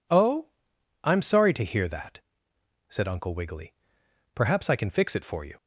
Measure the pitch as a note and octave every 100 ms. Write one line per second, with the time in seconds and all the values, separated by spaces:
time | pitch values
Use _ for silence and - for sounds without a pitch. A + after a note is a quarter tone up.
0 | _ F3 A3 D4+ - _ _ _ _ _
1 | D3+ F#3+ - G#3 G#3 - G#2 G#2+ F2+ D#2
2 | - - _ _ _ _ _ _ _ -
3 | F#2+ F2+ F#2 F2 E2+ D#2+ D#2+ _ _ _
4 | _ _ _ - A2+ F#3+ - C#3 G#2 -
5 | F#3+ F#2+ - E2 D2 -